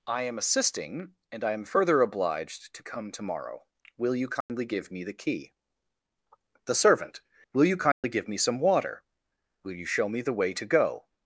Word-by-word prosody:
I 120 +2 -2
am 125 -1 -5
assisting 185 - 0 0.2
and 115 - -10
I 105 - 0
am 105 -1 -8
further 175 - +4
obliged - - -2
to - - -15
come 105 - -10
tomorrow. 100 -2 -8 0.3
Will 120 +2 0
you 130 +1 -2
kindly 120 0 -5
give 95 -6 -5
me 90 -1 -9
the 100 - -8
key. - - -6 1.1
(The - - 0
servant.) - - +4 0.3
Will 140 +4 +6
you 185 +2 +2
kindly 140 -6 +2
give 115 - -3
me 105 - -6
some 120 +5 +2
water. 190 +5 +2 0.6
Will 95 -1 -10
you 85 0 -11
show 100 - 0
me 115 +3 -3
the 135 +2 -2
way 95 -5 -1
to - - -4
go. - - +2
120 Hz, 185 wpm, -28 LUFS, 105-140 Hz, 1.1 s, Will